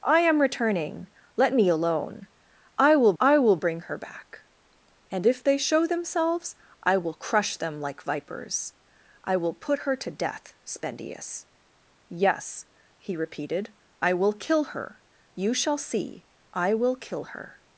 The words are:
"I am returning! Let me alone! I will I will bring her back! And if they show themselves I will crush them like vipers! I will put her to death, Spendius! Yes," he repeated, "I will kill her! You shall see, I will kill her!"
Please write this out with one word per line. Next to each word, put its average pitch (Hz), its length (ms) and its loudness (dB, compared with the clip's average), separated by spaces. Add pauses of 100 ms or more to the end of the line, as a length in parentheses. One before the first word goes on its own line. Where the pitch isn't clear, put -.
"I 320 180 4
am 311 200 4
returning! 190 680 0 (260)
Let 254 180 4
me 214 160 6
alone! 165 580 0 (500)
I 294 180 6
will 240 240 6
I 285 180 6
will 226 180 6
bring 165 260 -2
her - 160 -8
back! - 420 -16 (720)
And 185 160 -2
if 247 160 4
they 277 160 4
show 320 280 2
themselves 339 720 -2 (280)
I 190 140 2
will 170 160 -4
crush - 420 -2
them 151 240 -6
like 143 220 -8
vipers! - 720 -8 (500)
I 185 140 0
will 165 160 -2
put 285 260 -2
her 269 160 -2
to - 160 -8
death, - 420 -8 (100)
Spendius! - 840 -12 (640)
Yes," - 560 -2 (320)
he 185 180 -6
repeated, 160 580 -6 (280)
"I 180 120 2
will 196 200 0
kill 302 320 0
her! - 360 -12 (320)
You 202 200 -2
shall 196 240 -2
see, - 480 -6 (260)
I 185 220 0
will 247 220 0
kill 190 300 -10
her!" - 380 -16 (140)